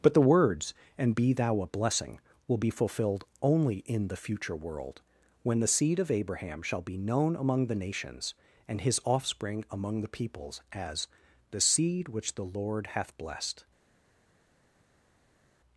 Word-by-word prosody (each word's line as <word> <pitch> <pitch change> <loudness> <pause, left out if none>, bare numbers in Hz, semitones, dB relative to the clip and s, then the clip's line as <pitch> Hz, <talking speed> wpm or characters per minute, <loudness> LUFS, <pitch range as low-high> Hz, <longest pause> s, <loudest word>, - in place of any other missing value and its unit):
But 150 - +8
the 155 - +9
words, 130 - +6 0.2
"And 120 -4 +2
be 120 +3 +4
thou 115 -5 +1
a 90 - -5
blessing," 110 +3 -1 0.3
will 125 - +2
be 115 +1 +1
fulfilled 105 -3 -1 0.2
only 140 -7 +4
in 105 -1 -2
the 95 0 -6
future 105 +4 -5
world, 80 0 -9 0.4
when 115 -1 +2
the 115 - +2
seed 155 - +5
of 190 - +1
Abraham 90 -6 -3
shall 90 - -2
be 90 +2 -9
known 135 - +1
among 130 -3 +1
the 115 - -2
nations 90 -10 -5 0.3
and 105 -2 -5
his 125 -5 +3
offspring 110 -4 -1
among 100 +3 -4
the 110 - -6
peoples 105 -12 -8
as - - -4 0.4
"the - - -6
seed 170 +1 +5
which 110 -2 -4
the 100 - -6
Lord 100 +2 -4
hath - - -5
blessed." - - -6
110 Hz, 155 wpm, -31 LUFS, 100-130 Hz, 0.4 s, the